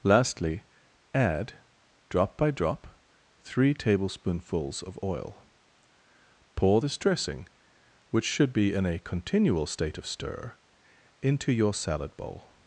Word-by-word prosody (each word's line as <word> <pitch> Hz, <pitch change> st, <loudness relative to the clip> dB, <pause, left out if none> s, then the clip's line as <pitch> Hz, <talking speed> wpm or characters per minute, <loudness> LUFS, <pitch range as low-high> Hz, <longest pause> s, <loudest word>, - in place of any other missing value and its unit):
Lastly, 100 Hz, -6 st, +4 dB, 0.5 s
add, -, -, +1 dB, 0.6 s
drop 90 Hz, +2 st, +1 dB
by 150 Hz, 0 st, +3 dB
drop, 145 Hz, -, -3 dB, 0.4 s
three 135 Hz, +3 st, +2 dB
tablespoonfuls 95 Hz, -, -1 dB
of 95 Hz, +1 st, -12 dB
oil. 95 Hz, -3 st, -6 dB, 1.1 s
Pour 100 Hz, +3 st, +6 dB
this 145 Hz, +4 st, 0 dB
dressing 190 Hz, -4 st, 0 dB, 0.6 s
(which 115 Hz, -, +2 dB
should 140 Hz, -5 st, +3 dB
be 100 Hz, -2 st, +3 dB
in 95 Hz, -1 st, +1 dB
a 85 Hz, 0 st, -1 dB
continual 90 Hz, -, +1 dB
state 75 Hz, 0 st, -3 dB
of -, -, -11 dB
stir) -, -, -7 dB, 0.7 s
into 135 Hz, 0 st, +1 dB
your 110 Hz, -4 st, +3 dB
salad 75 Hz, -7 st, -3 dB
bowl. -, -, -12 dB
100 Hz, 120 wpm, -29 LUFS, 90-130 Hz, 1.1 s, Pour